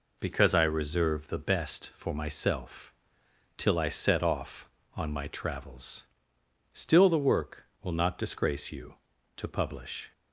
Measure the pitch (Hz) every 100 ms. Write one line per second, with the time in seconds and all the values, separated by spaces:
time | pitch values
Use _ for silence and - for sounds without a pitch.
0 | _ _ 95 - 101 87 80 78 73 82
1 | 82 78 - 80 76 92 76 - - -
2 | 90 76 76 - - 71 - - - _
3 | _ _ _ _ _ - 110 85 78 -
4 | - 82 85 73 67 - - _ _ -
5 | 78 73 73 - 80 69 67 65 - -
6 | _ _ _ _ _ _ _ - - 165
7 | 190 160 139 95 76 - _ _ 92 82
8 | 87 - 107 - 82 71 - 71 62 -
9 | _ _ _ - - - 73 65 64 -
10 | - _ _